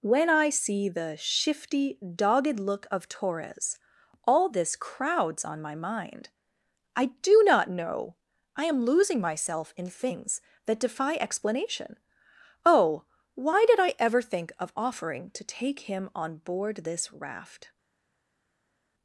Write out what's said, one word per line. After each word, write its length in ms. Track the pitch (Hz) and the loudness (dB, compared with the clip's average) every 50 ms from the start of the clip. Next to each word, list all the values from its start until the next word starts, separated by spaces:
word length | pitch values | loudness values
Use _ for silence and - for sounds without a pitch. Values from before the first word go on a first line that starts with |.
| - | 2
When 280 | 208 240 285 330 339 | 2 2 4 4 4
I 180 | 320 311 302 302 | 4 4 4 2
see 400 | 285 - - - 202 202 202 196 | 0 -2 -2 -2 -2 -2 -2 -2
the 260 | 175 170 165 160 151 | -2 -4 -6 -6 -8
shifty, 840 | 151 - - - - - 311 294 302 - _ 302 277 277 277 254 _ | -6 -4 -2 -2 0 0 0 -2 -2 -4 _ -2 0 0 -2 -4 _
dogged 580 | 202 180 170 170 208 202 226 269 269 302 269 208 | -12 -12 -4 0 2 4 4 4 2 0 -2 -2
look 280 | 196 202 202 202 - - | -2 -4 -4 -4 -4 -6
of 180 | 202 185 - | -6 -6 -6
Torres, 720 | _ - - - 190 170 160 151 - - - - - - _ _ _ _ _ _ _ _ _ _ | _ -10 -6 -4 -4 -4 -4 -8 -12 -10 -8 -6 -6 -8 _ _ _ _ _ _ _ _ _ _
all 240 | - 254 330 370 | 4 4 4 4
this 300 | 359 233 185 165 - - | 2 0 -2 -2 -2 -4
crowds 680 | - - - - - 254 294 349 330 196 160 156 - - | -8 -10 -12 -8 -6 -4 -2 0 0 0 -2 -4 -6 -8
on 180 | 160 156 156 | -8 -8 -10
my 140 | 156 151 151 | -10 -10 -10
mind. 540 | 160 165 185 220 220 170 - - - - - _ _ _ _ _ _ _ _ _ _ _ _ _ | -8 -8 -6 -6 -6 -8 -10 -14 -18 -20 -20 _ _ _ _ _ _ _ _ _ _ _ _ _
I 120 | 240 262 262 - _ | -2 -2 -2 -2 _
do 220 | - 370 415 440 427 | 4 8 8 8 10
not 240 | 392 285 202 - - | 8 6 6 4 0
know! 460 | 180 175 165 170 - - - - - _ _ _ _ _ _ _ _ | -4 -6 -6 -4 -6 -6 -6 -8 -12 _ _ _ _ _ _ _ _
I 80 | - 302 | -4 -2
am 220 | 339 302 262 233 | 0 0 0 2
losing 340 | 240 285 349 403 403 349 240 | 4 4 4 4 4 2 0
myself 540 | 180 170 156 - - - 165 160 156 - - | 0 -2 -2 -4 -6 -4 -4 -6 -6 -8 -10
in 120 | - 180 | -10 -10
things 520 | 180 - - - 254 175 - - - - - _ _ _ _ _ | -10 -8 -6 -6 -6 -6 -6 -8 -8 -8 -8 _ _ _ _ _
that 120 | - 220 220 | -4 -2 0
defy 360 | 262 233 - - 269 277 330 | -2 -4 -2 -2 -2 -2 0
explanation! 840 | - - - - - - 208 220 269 392 453 - - - - - _ _ _ _ _ _ _ _ _ - _ _ _ _ | -2 -4 -4 -6 -4 -2 -2 -2 -2 -4 -6 -6 -10 -10 -14 -16 _ _ _ _ _ _ _ _ _ -20 _ _ _ _
Oh! 380 | 339 339 262 185 156 156 156 _ _ _ _ _ _ _ | 6 8 8 6 4 2 -2 _ _ _ _ _ _ _
why 300 | - 254 302 320 403 453 | -4 -2 2 4 4 6
did 120 | 453 466 392 | 6 6 6
I 140 | 370 349 - - | 6 2 2 0
ever 220 | 233 233 220 247 | 0 2 2 0
think 320 | 233 - - 175 170 165 - | 0 0 -6 -6 -6 -8 -8
of 140 | - 185 175 _ | -8 -8 -6 _
offering 540 | - 220 247 240 - 170 160 139 - 180 165 | -4 -4 -4 -4 -4 -6 -6 -6 -8 -10 -12
to 120 | _ - - | _ -14 -14
take 380 | - - - 240 277 277 277 | -12 -10 -6 -4 -4 -4 -6
him 300 | - - 196 190 190 - _ | -8 -8 -6 -6 -6 -8 _
on 220 | - 160 160 160 | -6 -6 -6 -8
board 480 | 156 _ - 180 185 202 214 208 202 160 | -10 _ -6 -4 -4 -4 -4 -6 -6 -8
this 260 | 160 170 170 - - | -6 -6 -6 -6 -8
raft?" 600 | - 151 147 139 117 87 - - - - - - _ _ _ _ _ _ _ _ _ _ _ _ _ _ _ _ _ _ _ _ _ _ _ _ _ _ | -8 -12 -12 -12 -12 -12 -14 -18 -20 -20 -20 -20 _ _ _ _ _ _ _ _ _ _ _ _ _ _ _ _ _ _ _ _ _ _ _ _ _ _